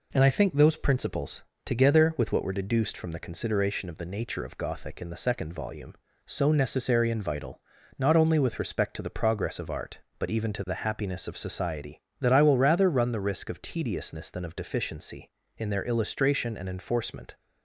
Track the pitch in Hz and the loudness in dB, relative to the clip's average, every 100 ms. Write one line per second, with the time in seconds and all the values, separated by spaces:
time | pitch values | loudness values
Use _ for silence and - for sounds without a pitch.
0 | _ 143 135 - 202 139 151 - - 127 | _ 4 4 4 2 6 4 6 0 2
1 | 101 80 71 - - _ - 117 135 156 | 0 -4 -6 -10 -18 _ -6 4 6 6
2 | 160 160 117 101 - 95 98 117 110 - | 4 2 0 0 0 -4 0 2 0 -4
3 | 90 82 - 82 110 104 101 - 90 82 | -8 -8 -6 -4 0 0 0 -2 -8 -8
4 | 85 101 117 - 62 - 78 82 - - | -6 -4 -4 -6 -6 -6 -4 -4 -8 -8
5 | 85 82 123 120 80 85 62 76 67 - | -8 -2 -2 -2 -4 -6 -8 -8 -12 -16
6 | _ _ - - 139 156 131 131 127 120 | _ _ -6 0 2 4 2 0 2 2
7 | 117 113 90 76 65 - _ _ _ - | 2 0 -2 -4 -6 -12 _ _ _ 0
8 | 135 165 160 160 127 - 98 - 104 - | 4 4 4 4 2 0 -2 0 -2 -2
9 | 90 - 113 110 87 - 80 71 - - | -6 0 0 2 -2 -2 -4 -4 -6 -14
10 | _ _ 92 110 107 101 92 85 110 107 | _ _ -2 0 0 -4 -4 -2 -4 -2
11 | 98 90 - - - - 90 78 71 - | -4 -2 -6 -4 -4 -2 -2 -4 -8 -14
12 | _ _ 127 135 151 131 135 175 190 135 | _ _ 4 6 6 6 4 4 4 2
13 | 120 113 98 95 - 87 - 165 139 82 | 0 0 -2 -2 -6 -8 -6 -4 -2 -2
14 | - 78 - 92 87 - 85 123 - 78 | -4 -6 -8 -6 -6 -8 -4 -4 -4 -6
15 | - 71 - _ _ _ 107 101 120 117 | -8 -10 -16 _ _ _ -2 -2 0 0
16 | 104 - 139 143 120 98 92 92 - 120 | 0 0 0 0 -4 -6 -6 -6 -2 -2
17 | - - - - _ _ | -2 -10 -14 -20 _ _